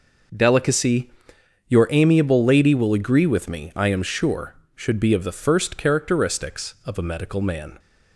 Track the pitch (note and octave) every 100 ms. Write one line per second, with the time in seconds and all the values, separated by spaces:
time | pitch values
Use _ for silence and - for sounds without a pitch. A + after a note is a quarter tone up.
0 | _ _ _ A2 A#2 B2+ B2+ B2+ B2+ A#2+
1 | B2 - _ _ _ _ _ A#2+ A#2 D3+
2 | D#3+ D#3+ C#3+ C3 A#2+ C#3+ C#3+ C#3 A2 G#2+
3 | G2+ C3+ F3 G2+ - E2+ E2 - G2+ F#2
4 | F2+ - D#3+ G2+ - - _ - - G#2+
5 | A2 G#2 F#2 - - F3 - - D3+ D3+
6 | - F3 F#2 - C#2 - - - - G#2
7 | E2+ E2 F#2+ G2 G2 E2 D2 - _ _
8 | _